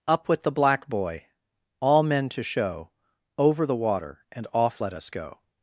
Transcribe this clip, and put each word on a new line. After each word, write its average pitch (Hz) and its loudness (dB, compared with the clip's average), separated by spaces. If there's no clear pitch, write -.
Up 160 0
with 165 2
the 151 0
Black 139 2
Boy! 92 -4
All 147 6
men 143 0
to - -8
show, 90 -4
Over 151 2
the 135 0
water 95 -4
And 113 -12
off 117 2
let 98 -4
us 82 -8
go!" 80 -12